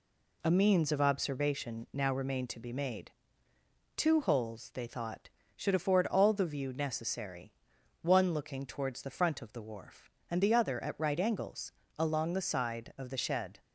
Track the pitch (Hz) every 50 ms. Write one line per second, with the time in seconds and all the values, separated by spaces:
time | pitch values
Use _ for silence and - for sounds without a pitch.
0 | _ _ _ _ _ _ _ _ - 165 170 190 196 214 202 175 156 147 151 135
1 | 143 143 139 - - - 135 127 147 147 143 - - 123 113 113 120 _ - 135
2 | 139 135 131 135 131 135 135 131 127 120 - 117 113 120 120 135 143 131 113 95
3 | 87 - _ _ _ _ _ _ _ _ _ _ _ _ _ _ _ _ _ -
4 | - 311 320 311 - - 151 131 117 113 113 113 - - _ 131 123 117 - 131
5 | 117 113 104 - _ - _ _ _ _ _ - - 202 185 175 - 202 185 185
6 | 180 - - 190 196 214 214 190 185 160 147 143 135 131 127 135 143 135 - -
7 | 113 - - 123 107 92 90 87 87 - _ _ _ _ _ _ _ _ _ _
8 | - 165 185 185 190 185 165 151 - - 135 131 139 - - - 139 135 123 -
9 | - 135 - - 180 170 147 - 120 107 - 117 107 110 107 98 - - - -
10 | - _ _ _ _ _ 170 180 190 208 220 240 214 165 123 117 - 151 - -
11 | 156 151 147 147 190 233 220 - 113 - - - - - _ _ _ _ _ -
12 | 165 156 156 156 156 170 175 190 - - - 139 123 117 117 117 113 - - -
13 | 131 123 135 127 - - 143 123 104 90 104 - _ _